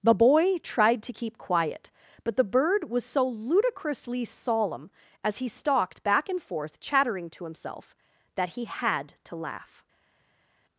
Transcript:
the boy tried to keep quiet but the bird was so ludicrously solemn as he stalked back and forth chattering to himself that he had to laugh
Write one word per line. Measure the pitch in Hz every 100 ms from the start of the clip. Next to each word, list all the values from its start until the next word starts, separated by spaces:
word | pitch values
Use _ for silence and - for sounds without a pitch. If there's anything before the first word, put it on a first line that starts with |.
the | 220
boy | 196 233 302 370 370
tried | - - 214 240
to | -
keep | - 226 _
quiet | - 170 160 - - _ _ -
but | - 214
the |
bird | 208 247 311 403 381
was | 240
so | - 269 262
ludicrously | 220 226 359 494 - 302 285 - 247
solemn | 240 - - 226 202 131 151 _ _ _
as | 214 -
he | 254
stalked | - - 269 185 -
back | 202 214 -
and | 359
forth | _ 165 156 _
chattering | - 277 262 190 170
to | -
himself | 170 165 - - - _ _ _ _ -
that | 180
he | 240 226
had | - 233 156 143 _
to | -
laugh | 165 156 107 - _ _ _ _ _ _ _ _ _ _